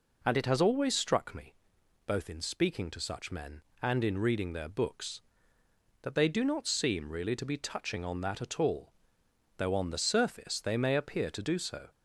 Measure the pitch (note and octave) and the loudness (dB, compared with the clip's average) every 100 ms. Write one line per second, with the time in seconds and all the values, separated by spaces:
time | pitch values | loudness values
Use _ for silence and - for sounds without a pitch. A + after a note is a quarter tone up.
0 | _ _ B2+ B2 B2 C3 F#3 C4 C#4 - | _ _ 2 2 2 4 6 4 2 0
1 | - C3 - D#2+ D2 _ _ _ _ _ | 4 2 2 -12 -14 _ _ _ _ _
2 | - G2+ - D#2+ - - F3 - F2 F2 | -2 -2 -2 -8 -8 0 0 0 -6 -6
3 | - D#2 - F2 C#2+ D2 _ _ B2 B2+ | -8 -8 -6 -8 -8 -14 _ _ 0 2
4 | A2+ F#2+ A#2 A2+ F2+ E2 D#2 - B2 - | 2 2 2 2 -2 -4 -4 0 0 -2
5 | - - _ _ _ _ _ _ _ _ | -12 -12 _ _ _ _ _ _ _ _
6 | - C#3+ D#3 G#3+ C4 D4 - - D3 F2+ | -4 2 4 4 2 0 -2 0 2 0
7 | D2+ E2 F#2 B2 C3 C#3+ - - - F#2+ | -2 -4 -2 -2 -2 -4 -6 -6 -4 -4
8 | F2 F2+ F#2+ G#2 B2+ - D3+ D2+ - _ | -2 -2 -2 -4 -6 0 0 0 -8 _
9 | _ _ _ _ _ - F#2 F#2+ F2 D#2+ | _ _ _ _ _ -2 0 2 0 0
10 | - A3 B3 - - - G2+ A#2 C3 C#3 | 2 2 2 -2 -8 -4 0 0 2 0
11 | D3 F#3 F2+ - G#2 F3 - D2 - _ | 0 -4 -2 -2 -2 -2 -4 -10 -14 _